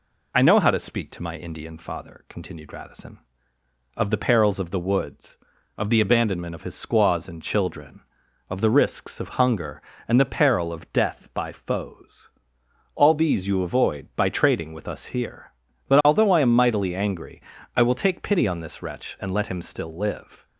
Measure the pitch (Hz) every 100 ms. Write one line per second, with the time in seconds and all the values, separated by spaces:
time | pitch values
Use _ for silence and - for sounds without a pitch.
0 | _ _ _ 127 135 208 160 95 - 98
1 | 78 - 87 82 85 78 80 82 - 82
2 | - - _ - - 80 76 80 76 -
3 | - - _ _ _ _ _ _ _ -
4 | 107 104 - 120 107 98 85 92 87 98
5 | 76 69 - - _ _ _ - 104 113
6 | 101 117 113 87 85 82 92 - - 113
7 | 101 87 82 82 - 107 92 78 71 -
8 | _ _ _ _ _ 95 110 131 110 -
9 | - - 95 - 127 107 76 71 - -
10 | - 120 135 - 143 101 85 82 - 123
11 | 101 - - - 82 - - 104 73 -
12 | - - - _ _ _ _ _ _ -
13 | 147 151 160 113 92 95 90 123 113 73
14 | 69 - 98 - 143 113 78 80 87 78
15 | - 123 117 - - _ _ _ _ 139
16 | 147 156 214 175 123 120 123 107 98 87
17 | 101 87 71 - - - - - 120 123
18 | 190 175 - 190 104 85 80 - 80 71
19 | - - 95 98 101 92 - - 80 82
20 | 104 82 - - _